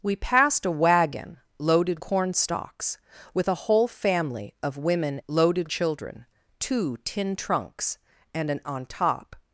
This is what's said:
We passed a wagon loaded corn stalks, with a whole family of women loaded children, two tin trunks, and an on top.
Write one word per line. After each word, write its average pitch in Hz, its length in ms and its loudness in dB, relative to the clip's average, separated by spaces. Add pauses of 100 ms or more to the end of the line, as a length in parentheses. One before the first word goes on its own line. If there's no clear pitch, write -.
We 202 120 0
passed 269 500 2
a 185 60 2
wagon 165 680 2 (220)
loaded 165 440 2
corn 185 340 -2
stalks, - 640 -6 (360)
with 185 140 0
a 185 180 -2
whole 220 220 6
family 156 720 -2
of 139 140 -4
women 147 520 0
loaded 165 440 2
children, 156 600 -6 (340)
two 175 380 -2
tin 196 360 -4
trunks, - 640 -4 (340)
and 156 160 -4
an 143 180 -2
on 131 200 -8
top. 143 500 -2 (160)